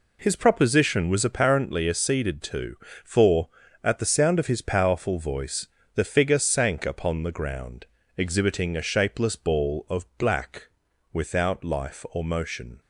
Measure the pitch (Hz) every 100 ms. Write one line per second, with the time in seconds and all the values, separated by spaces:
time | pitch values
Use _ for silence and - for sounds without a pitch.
0 | _ _ 208 190 240 214 123 143 147 101
1 | 85 98 117 - 131 139 127 85 82 85
2 | - 135 104 73 - 69 62 60 - -
3 | - - 107 82 82 _ - _ 113 -
4 | - - 151 175 - 120 - 101 92 87
5 | - 87 78 67 67 - - _ _ -
6 | 98 - 139 147 - - 117 82 - -
7 | 90 80 82 82 73 67 62 62 - _
8 | _ - 90 90 98 - 87 82 - 107
9 | 101 - 113 - 85 78 73 76 - 92
10 | - _ 120 78 - - - _ _ _
11 | _ 82 80 90 90 95 85 71 69 -
12 | - 85 82 82 80 - 58 60